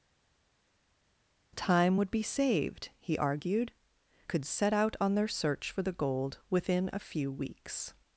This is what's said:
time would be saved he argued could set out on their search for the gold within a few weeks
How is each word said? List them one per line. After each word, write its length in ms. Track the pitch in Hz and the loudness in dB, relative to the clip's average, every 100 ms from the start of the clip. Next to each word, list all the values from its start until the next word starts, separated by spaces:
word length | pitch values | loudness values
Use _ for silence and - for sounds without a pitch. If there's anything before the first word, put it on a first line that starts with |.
| _ _ _ _ _ _ _ _ _ _ _ _ _ _ _ | _ _ _ _ _ _ _ _ _ _ _ _ _ _ _
time 440 | - - 175 180 190 | -6 2 4 6 4
would 140 | 196 | 2
be 120 | 220 | -2
saved 680 | 214 - 277 185 - - - _ | -2 0 2 2 0 -6 -16 _
he 200 | - 156 | -4 0
argued 540 | 143 147 175 214 233 _ _ _ _ _ | 0 0 0 -2 -2 _ _ _ _ _
could 200 | - 160 | -4 -4
set 280 | 143 - 202 | -2 0 2
out 220 | 208 214 - | 4 0 2
on 140 | 196 | 2
their 120 | 202 214 | 2 0
search 440 | - 151 143 - | 0 0 0 -4
for 100 | - | -4
the 120 | 185 | -4
gold 460 | - 139 131 135 - _ | -2 0 0 -2 -6 _
within 400 | 180 - 180 185 | 0 2 0 0
a 60 | 202 | -4
few 320 | - 156 139 | -6 -4 -2
weeks 640 | 135 139 - - - - - _ | -4 -6 -8 -12 -12 -12 -16 _